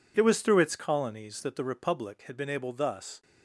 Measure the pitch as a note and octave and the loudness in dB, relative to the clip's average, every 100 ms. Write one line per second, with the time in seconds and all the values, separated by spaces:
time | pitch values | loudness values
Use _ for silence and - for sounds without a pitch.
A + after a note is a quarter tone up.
0 | _ - A3+ G#3+ - G3 D#3 - - D3 | _ 4 4 4 4 6 4 0 -2 0
1 | B2+ G#2+ G#2+ - C#3+ - C3 B2+ - E3 | -2 -8 -14 -8 -8 -6 -6 -4 -4 -4
2 | G#2 G#2 - B2 C#3+ C#3+ B2+ B2 C#3+ F#2+ | -6 -10 -16 -10 -6 -6 -6 -2 -4 -4
3 | - - _ _ | -14 -18 _ _